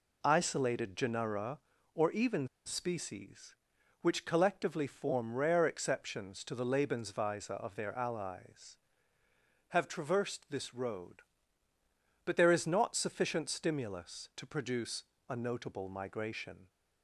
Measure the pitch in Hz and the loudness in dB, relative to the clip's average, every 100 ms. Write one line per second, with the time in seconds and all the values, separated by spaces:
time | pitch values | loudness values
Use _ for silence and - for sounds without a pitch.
0 | _ _ 143 160 170 156 127 120 113 92 | _ _ 4 4 4 0 0 0 -4 -2
1 | 127 117 110 104 107 147 _ _ _ - | 0 0 -2 -2 -4 -8 _ _ _ 2
2 | 202 208 240 185 127 _ - - 180 175 | 2 4 0 0 -2 _ -8 -6 -4 -4
3 | - 98 98 - - _ _ _ _ _ | -6 -10 -12 -18 -20 _ _ _ _ _
4 | 170 165 - 165 190 - 190 156 143 - | 2 2 2 4 4 4 -4 -2 -4 -4
5 | 143 127 113 120 147 175 156 - - 131 | -2 0 0 0 4 4 4 2 -2 -2
6 | - 123 98 98 - 120 123 135 143 120 | -4 -8 -10 -12 -8 -4 0 2 2 -2
7 | 104 117 104 104 - 101 117 - 104 123 | -4 -2 -2 -4 -6 -8 -6 -6 -6 -2
8 | 123 113 95 92 113 - - - _ _ | -4 -2 -6 -8 -16 -20 -20 -20 _ _
9 | _ _ _ _ _ _ _ 180 170 - | _ _ _ _ _ _ _ 2 2 -8
10 | 143 196 196 - _ 139 - 117 123 98 | 0 0 0 -8 _ -6 -6 -4 -4 -4
11 | 87 - _ _ _ _ _ _ _ _ | -10 -18 _ _ _ _ _ _ _ _
12 | _ _ - 170 170 170 - 185 247 - | _ _ -2 8 8 8 4 2 2 2
13 | - - 185 170 147 - 170 147 113 92 | -4 0 0 0 -2 -2 0 0 -2 -6
14 | 87 - - - 131 156 117 123 113 - | -10 -14 -14 -14 -6 -6 -2 -2 -2 -8
15 | - _ - 120 120 120 - 101 95 95 | -10 _ -8 -4 -2 -4 -6 -8 -8 -6
16 | 95 113 107 110 - 90 92 _ _ _ | -6 -4 -4 -6 -10 -14 -20 _ _ _